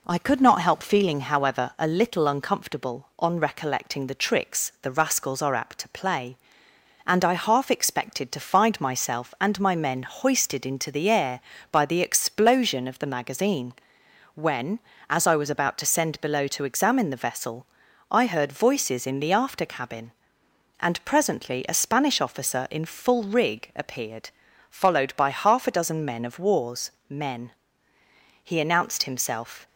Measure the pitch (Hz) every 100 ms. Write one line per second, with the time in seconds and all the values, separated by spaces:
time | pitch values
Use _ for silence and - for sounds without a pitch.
0 | - 175 - 269 262 190 175 156 - 208
1 | 190 143 135 147 135 131 123 - 156 170
2 | 233 180 147 143 - 196 - 139 131 123
3 | - - 170 170 151 - 151 139 - 143
4 | 135 135 - - - - - _ 135 131
5 | 156 - 139 131 147 123 - - - -
6 | 190 156 123 131 _ _ _ _ _ _
7 | - 180 175 175 208 240 - 254 - -
8 | - - 131 147 - 190 220 208 131 127
9 | - 120 123 - 202 190 196 175 147 127
10 | 123 - 262 262 - 139 131 135 - 143
11 | 185 220 135 123 - - - 156 147 170
12 | 175 - - - 220 262 233 131 127 131
13 | 143 123 123 131 202 165 123 - _ _
14 | _ _ - - 156 131 135 220 _ -
15 | - 160 175 156 147 147 139 - - -
16 | 160 147 151 147 139 - 139 - 196 262
17 | 180 127 120 - 127 117 - _ _ _
18 | _ 214 247 170 139 139 233 277 - 123
19 | 135 135 151 202 262 - 165 - 123 113
20 | 113 _ _ _ _ _ _ _ 170 175
21 | - 294 285 - - 127 - - - 233
22 | 285 - 135 - 131 127 127 156 160 -
23 | - 247 202 233 160 110 - - - -
24 | 110 113 - _ _ _ _ - 190 156
25 | 135 - 139 - 208 240 254 180 165 160
26 | 147 117 120 - 190 180 120 123 - _
27 | _ 143 143 120 123 _ _ _ _ _
28 | _ _ _ _ - 165 151 170 - -
29 | - 127 - 113 117 - -